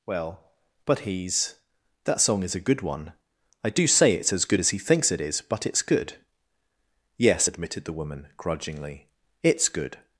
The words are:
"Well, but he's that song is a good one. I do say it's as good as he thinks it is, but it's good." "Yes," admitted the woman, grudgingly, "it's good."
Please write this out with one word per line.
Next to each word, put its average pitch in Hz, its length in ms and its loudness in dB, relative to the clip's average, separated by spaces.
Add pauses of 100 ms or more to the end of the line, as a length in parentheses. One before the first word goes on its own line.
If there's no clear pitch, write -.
"Well, 85 380 -6 (420)
but 143 140 2
he's 92 560 -2 (500)
that - 160 2
song 101 220 4
is 90 120 -4
a 95 40 -4
good 131 220 2
one. 76 320 -6 (500)
I 113 60 0
do 170 180 4
say 131 260 4
it's - 200 0
as 90 120 0
good 95 160 2
as 87 100 0
he 98 100 -2
thinks 160 320 2
it 82 100 -4
is, 76 200 -4
but - 260 -6
it's - 160 -2
good." - 320 0 (1000)
"Yes," 101 320 4
admitted 85 400 -6
the 85 60 -8
woman, 76 440 -8
grudgingly, 76 720 -8 (340)
"it's - 260 4
good." 73 300 -6 (220)